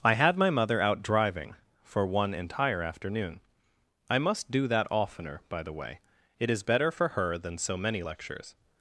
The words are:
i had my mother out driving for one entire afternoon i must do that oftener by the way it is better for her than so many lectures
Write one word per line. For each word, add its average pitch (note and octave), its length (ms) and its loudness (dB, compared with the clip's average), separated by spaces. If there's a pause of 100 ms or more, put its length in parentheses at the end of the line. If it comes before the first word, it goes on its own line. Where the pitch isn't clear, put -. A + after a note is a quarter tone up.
i A2+ 120 6
had D#3 200 4
my F#3+ 140 4
mother A2+ 320 4
out G#2 220 2
driving G#2 500 0 (300)
for G2+ 240 0
one G2 260 2
entire F2+ 500 -2
afternoon F#2+ 600 -6 (680)
i B2 80 2
must F3+ 320 -2
do C3+ 160 0
that A2+ 240 2
oftener E2+ 600 -4
by E2 120 -6
the D#2+ 120 -10
way C2+ 260 -10 (380)
it A#2 120 -2
is G#2+ 140 -2
better C3 260 2
for E3 200 -2
her F2 280 0
than E2+ 200 -8
so F#2 180 -4
many G2+ 260 -2
lectures - 540 -10 (280)